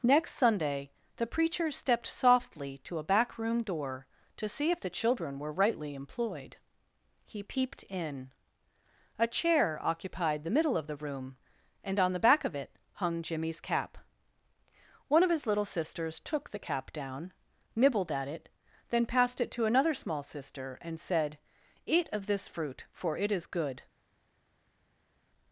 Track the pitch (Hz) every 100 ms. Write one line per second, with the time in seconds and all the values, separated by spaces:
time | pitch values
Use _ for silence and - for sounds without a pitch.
0 | 233 285 320 - 240 208 151 143 139 _
1 | _ - 233 - 330 - 330 262 - 233
2 | - - 254 247 - - 139 135 - 170
3 | 156 202 233 - 226 233 220 160 139 131
4 | - _ _ - 214 - 302 349 185 -
5 | 233 240 156 139 147 156 208 - 151 139
6 | 139 - 233 160 160 - _ _ _ _
7 | _ _ _ 208 202 262 254 - - 185
8 | 160 135 131 _ _ _ _ _ _ _
9 | _ - 233 - 339 320 180 156 160 165
10 | 185 - 165 151 156 247 320 190 151 147
11 | 151 139 131 131 _ _ _ _ 196 196
12 | 185 180 220 302 175 147 135 _ _ -
13 | 175 170 165 160 160 160 - 160 - -
14 | - _ _ _ _ _ _ _ - -
15 | _ 302 349 339 233 208 208 180 156 -
16 | 165 160 - 294 - - - 139 - 156
17 | 135 135 180 _ _ _ _ - 262 233
18 | 180 139 135 160 - _ _ _ _ 233
19 | 233 254 247 - 226 - 220 247 311 277
20 | 196 151 143 147 143 - 131 127 165 165
21 | - 170 151 151 _ _ _ _ - 339
22 | 339 208 196 202 - - 151 - - -
23 | 175 151 202 196 - 175 147 127 - _
24 | _ _ _ _ _ _ _ _ _ _
25 | _ _ _ _ _